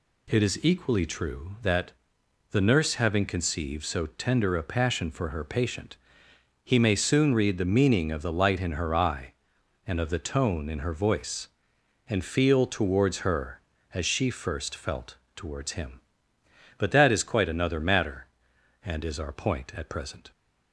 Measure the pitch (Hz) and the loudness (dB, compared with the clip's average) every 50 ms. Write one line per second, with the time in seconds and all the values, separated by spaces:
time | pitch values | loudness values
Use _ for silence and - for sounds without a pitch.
0 | _ _ _ _ _ - - 110 104 98 - - - 156 180 180 - - 120 98 | _ _ _ _ _ 0 2 4 4 2 0 2 2 2 2 2 0 0 0 0
1 | 82 73 - - 90 76 64 67 76 90 101 110 107 98 87 90 87 - _ _ | 0 -2 -4 -6 -6 -6 -6 -8 -10 -12 -12 -4 0 0 0 0 0 -4 _ _
2 | _ _ _ _ _ _ _ _ _ _ - 107 95 104 131 156 156 - - - | _ _ _ _ _ _ _ _ _ _ 0 2 4 6 4 4 4 0 0 0
3 | 120 110 98 104 98 - - 90 82 - - 90 76 69 71 78 78 - - 90 | 0 2 2 2 0 0 -2 -4 -2 -2 -4 -4 -6 -6 -6 -8 -8 -6 -4 -4
4 | 82 78 _ - - 120 127 123 104 92 90 85 78 - - 123 123 123 - - | -4 -4 _ -6 -2 0 0 2 2 2 0 -2 -4 -2 -2 0 0 0 0 -2
5 | 92 82 - - 92 78 73 80 78 - - 123 123 117 - - - - - _ | -4 -6 -4 -6 -6 -6 -4 -8 -8 -4 -2 -2 -2 -2 -4 -10 -14 -16 -20 _
6 | _ _ _ _ _ - - _ _ _ _ _ _ - 131 123 117 113 104 95 | _ _ _ _ _ -20 -20 _ _ _ _ _ _ 2 4 4 6 4 4 2
7 | - - 151 147 156 147 123 110 104 101 95 90 92 87 101 127 143 139 120 90 | 2 2 4 4 4 4 4 4 2 2 2 0 0 2 4 4 6 4 4 2
8 | 80 78 78 78 76 87 82 87 95 101 95 82 92 87 76 73 87 80 80 85 | 2 -2 -4 -4 -4 -4 0 2 4 4 4 2 -2 -4 -2 -2 -2 0 2 2
9 | 90 85 71 67 65 - _ _ _ _ _ _ _ _ _ _ _ - 92 85 | 2 2 0 -4 -12 -18 _ _ _ _ _ _ _ _ _ _ _ -4 -2 -2
10 | 82 76 85 82 - - - 139 135 113 90 78 73 76 80 73 71 87 78 78 | -2 -2 -4 -4 -6 -2 0 0 2 2 0 -2 -4 -6 -6 -4 -4 -6 -4 0
11 | 104 107 117 - - - - - - _ _ _ _ _ _ _ _ _ _ _ | 0 0 0 0 -4 -8 -10 -10 -12 _ _ _ _ _ _ _ _ _ _ _
12 | _ - 110 95 - - - 135 131 135 135 131 127 - - - 110 95 92 98 | _ -4 -4 -4 -4 -2 0 2 4 6 6 4 2 0 0 -2 0 2 2 2
13 | 101 95 90 - - 98 85 73 67 67 - _ _ _ _ _ _ _ - 92 | 2 2 0 -2 -2 0 0 0 -2 -6 -14 _ _ _ _ _ _ _ -6 -4
14 | 85 - - - 131 127 - - - 92 76 71 - - - - - - 76 64 | -2 -2 0 0 -2 -2 -2 -4 -6 -6 -4 -4 -6 -10 -12 -8 -8 -6 -6 -6
15 | 62 - - _ _ _ _ - - 80 71 69 73 - - 90 78 67 65 64 | -10 -14 -20 _ _ _ _ -12 -12 -10 -10 -8 -10 -8 -8 -8 -10 -10 -12 -20
16 | _ _ _ _ _ _ _ _ _ _ _ _ - - _ _ 107 95 - 139 | _ _ _ _ _ _ _ _ _ _ _ _ -20 -20 _ _ -4 2 4 6
17 | 147 131 110 90 - - - 113 92 82 78 82 87 85 82 78 78 87 98 92 | 6 6 4 2 0 0 2 2 2 2 0 -2 -2 -2 -2 -2 2 4 4 4
18 | 78 73 71 - - _ _ _ _ _ _ _ _ _ _ _ - 92 82 80 | 2 0 -8 -14 -20 _ _ _ _ _ _ _ _ _ _ _ -8 -6 -6 -4
19 | 82 82 76 85 76 71 - - - 107 85 65 69 - - 85 80 _ - 85 | -6 -6 -6 -6 -8 -8 -10 -4 -2 -2 -2 -2 -6 -10 -12 -12 -10 _ -8 -8
20 | 71 - - - _ - _ _ _ _ _ _ _ _ | -8 -8 -14 -16 _ -20 _ _ _ _ _ _ _ _